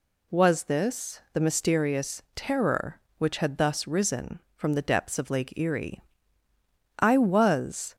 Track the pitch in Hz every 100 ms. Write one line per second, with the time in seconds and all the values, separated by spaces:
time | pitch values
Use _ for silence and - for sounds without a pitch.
0 | _ _ _ 175 185 160 - 147 214 -
1 | - - _ 156 156 - - 160 147 139
2 | 139 - _ - - 277 185 123 - -
3 | _ _ 156 - 151 135 151 147 - 165
4 | 208 123 - - _ _ 151 147 143 117
5 | - - 135 135 131 - 165 131 - -
6 | _ _ _ _ _ _ _ _ _ -
7 | 208 262 214 190 226 143 131 - -